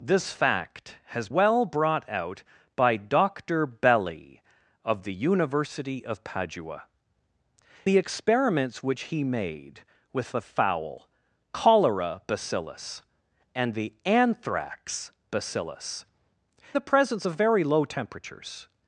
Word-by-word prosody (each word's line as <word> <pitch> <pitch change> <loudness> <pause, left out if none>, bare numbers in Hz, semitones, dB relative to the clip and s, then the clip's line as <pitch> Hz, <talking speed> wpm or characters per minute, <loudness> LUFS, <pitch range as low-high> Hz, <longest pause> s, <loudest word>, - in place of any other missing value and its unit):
This 190 0 +1
fact - - -1
has 120 -3 -5
well 215 - +5
brought 155 - 0
out - - -5 0.3
by 125 -4 +4
Doctor 165 - +1
Belli, 110 - +1 0.4
of 110 -4 -2
the 100 -2 -6
University 145 - -1
of 110 -2 -7
Padua, 85 -3 -8 1.0
the 195 0 +6
experiments 185 - +1
which 135 -1 -2
he 155 -3 -4
made 85 - -5 0.3
with - - -4
the - - -1
fowl - - -2 0.5
cholera 190 - +4
bacillus - - -5 0.5
and 125 -3 -1
the 110 -1 -5
anthrax 235 +2 0 0.2
bacillus - - -5 0.7
the 280 - +2
presence 250 -7 +2
of 185 -3 -1
very 215 0 +4
low 150 +1 +3
temperatures. 140 -6 -10
145 Hz, 110 wpm, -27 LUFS, -, 1.0 s, the